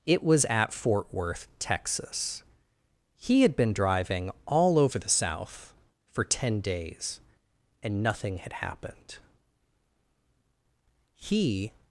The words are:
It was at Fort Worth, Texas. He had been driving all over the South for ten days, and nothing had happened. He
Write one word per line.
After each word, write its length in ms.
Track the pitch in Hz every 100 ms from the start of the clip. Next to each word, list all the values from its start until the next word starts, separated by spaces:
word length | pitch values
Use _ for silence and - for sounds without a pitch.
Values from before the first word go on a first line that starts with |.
It 180 | - 170
was 220 | 160 156
at 280 | 135 113 110
Fort 340 | - 127 101 -
Worth, 360 | 92 85 - - _
Texas. 840 | - 92 - - - - - - _ _ _ _ _ _ _ _
He 260 | - 262
had 120 | 247
been 180 | 135 113
driving 580 | 98 95 92 92 92 92 - -
all 320 | 147 180 160
over 180 | 139 107
the 120 | -
South 640 | - 90 78 - - - - _ _ _
for 120 | -
ten 360 | 113 - 127 107
days, 600 | 98 90 82 - - - _ _ _ _ _ _
and 180 | 113 101
nothing 360 | 110 104 104 92
had 140 | -
happened. 640 | - 87 - - - - - _ _ _ _ _ _ _ _ _ _ _ _ _ _ _ _ _ _ _
He 580 | _ - 214 170 95 104 _ _